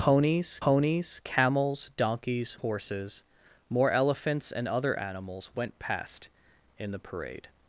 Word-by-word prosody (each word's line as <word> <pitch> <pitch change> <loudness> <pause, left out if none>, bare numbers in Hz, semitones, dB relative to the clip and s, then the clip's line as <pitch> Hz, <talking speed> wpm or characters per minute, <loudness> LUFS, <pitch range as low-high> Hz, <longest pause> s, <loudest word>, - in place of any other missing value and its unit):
Ponies 150 +5 +5
ponies, 150 +5 +3
camels, 140 +1 +2
donkeys, 120 +1 -1
horses, 100 -3 -3 0.5
more 125 +3 +4
elephants 145 +2 +2
and 120 - -4
other 130 +3 0
animals 95 -1 -8
went - - -5
past - - -4 0.5
in 105 -1 -6
the 100 - -7
parade. - - -10
130 Hz, 115 wpm, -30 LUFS, 105-140 Hz, 0.5 s, Ponies